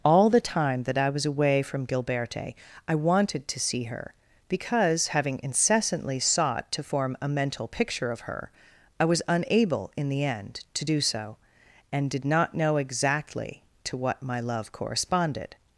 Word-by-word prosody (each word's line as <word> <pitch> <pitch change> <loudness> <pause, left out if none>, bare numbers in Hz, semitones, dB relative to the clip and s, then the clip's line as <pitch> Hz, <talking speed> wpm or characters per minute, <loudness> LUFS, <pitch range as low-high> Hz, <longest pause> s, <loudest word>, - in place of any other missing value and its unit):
All 180 +8 +8
the 240 +1 +6
time 140 - 0
that 130 +1 -2
I 135 0 +3
was 145 +1 -2
away 145 -1 +3
from 135 -1 -5
Gilberte, 125 -3 -4 0.3
I 160 - +1
wanted 170 -2 +2
to - - -4
see 125 0 0
her, 120 +1 -10 0.3
because, 185 -3 +2
having 145 -5 -1
incessantly 160 - +3
sought 155 +4 +2
to 155 - -2
form 135 -2 -2
a 140 - -3
mental 140 -5 -2
picture 130 - -2
of 115 - -8
her, - - -9 0.5
I 160 - +5
was 170 0 +3
unable, 185 +6 +2
in 145 -2 -3
the 140 +1 -1
end, 120 -5 -5
to 150 - -2
do 155 -1 +1
so, 110 -5 0 0.5
and 140 0 -1
did 140 -1 -4
not 160 +4 +2
know 155 -2 +2
exactly 140 +2 -2 0.2
to - - -4
what 130 +1 -3
my 125 -2 -4
love 115 -3 -5
corresponded. 175 -6 -2
140 Hz, 165 wpm, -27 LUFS, 130-165 Hz, 0.5 s, All